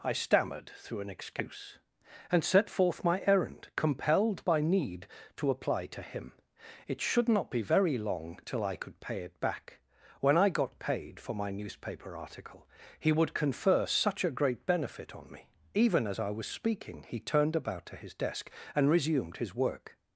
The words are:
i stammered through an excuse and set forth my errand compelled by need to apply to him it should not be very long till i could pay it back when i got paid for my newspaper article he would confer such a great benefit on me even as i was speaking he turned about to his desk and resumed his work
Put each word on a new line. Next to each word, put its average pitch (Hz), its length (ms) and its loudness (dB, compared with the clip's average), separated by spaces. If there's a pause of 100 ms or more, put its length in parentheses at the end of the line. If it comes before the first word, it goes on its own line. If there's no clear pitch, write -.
i 127 100 0
stammered 98 640 0
through 107 240 -6
an 101 100 -6
excuse - 640 -8 (540)
and 170 120 4
set - 280 4
forth 180 340 2
my 180 220 2
errand 180 500 0
compelled 160 680 2
by 156 160 4
need 151 460 0 (280)
to 139 160 0
apply 110 360 -2
to - 140 -10
him - 320 -10 (540)
it - 140 -4
should 233 260 2
not 208 240 2
be 120 100 0
very 151 360 2
long 90 480 -4
till 117 180 -2
i 98 140 -2
could - 240 -12
pay 104 220 -6
it 90 180 -12
back - 400 -6 (380)
when 139 180 6
i 196 120 6
got 147 280 -2
paid 80 420 -4
for - 140 -8
my 101 160 -2
newspaper 98 680 -8
article - 540 -14 (300)
he 156 120 2
would 156 220 2
confer 143 540 2
such - 360 0
a 180 60 2
great 135 380 0
benefit - 480 -2
on 71 160 -14
me - 180 -16 (240)
even 185 320 4
as 101 140 -2
i 104 100 0
was 107 160 -4
speaking - 640 -4
he - 120 -6
turned 151 360 2
about 113 320 -4
to - 80 -12
his 95 180 -12
desk - 380 -6 (240)
and 143 160 4
resumed 143 460 2
his 98 180 -4
work 120 420 -4 (180)